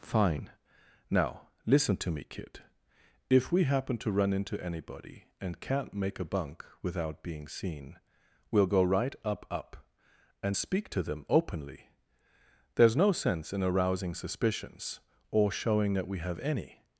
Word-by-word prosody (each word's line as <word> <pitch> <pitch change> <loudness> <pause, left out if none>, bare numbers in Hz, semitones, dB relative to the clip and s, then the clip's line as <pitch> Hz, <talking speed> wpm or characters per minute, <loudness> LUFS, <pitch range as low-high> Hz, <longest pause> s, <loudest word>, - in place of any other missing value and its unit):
"Fine. 95 -10 +1 0.6
Now, - - +1 0.2
listen 135 -5 +6
to 90 - -2
me, 75 -3 -5
kid. - - -13 0.7
If 130 -1 +5
we 180 +1 +5
happen 130 -3 0
to 110 - -1
run 100 0 +3
into 100 0 -2
anybody 85 -2 -9
and 90 -3 -6
can't 135 0 -2
make 100 -1 -3
a 90 - -2
bunk 80 -4 -4 0.2
without 85 -4 -4
being 75 -4 -8
seen, 75 -6 -7 0.5
we'll 100 -2 +6
go 95 0 +4
right 95 +8 +2
up 105 -2 -3
up - - -8 0.5
and 100 0 0
speak 190 - -1
to 95 - 0
them 75 -3 -6
openly. 70 -5 +1 0.9
There's 115 +2 +8
no 200 +2 +6
sense 85 - -1
in 95 -1 -1
arousing 90 -1 +1
suspicions, 105 +4 -3 0.3
or 105 -1 +5
showing 105 -1 +1
that 95 -1 -1
we 95 -2 -3
have 85 0 -4
any! 145 -2 -4
95 Hz, 150 wpm, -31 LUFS, 85-110 Hz, 0.9 s, There's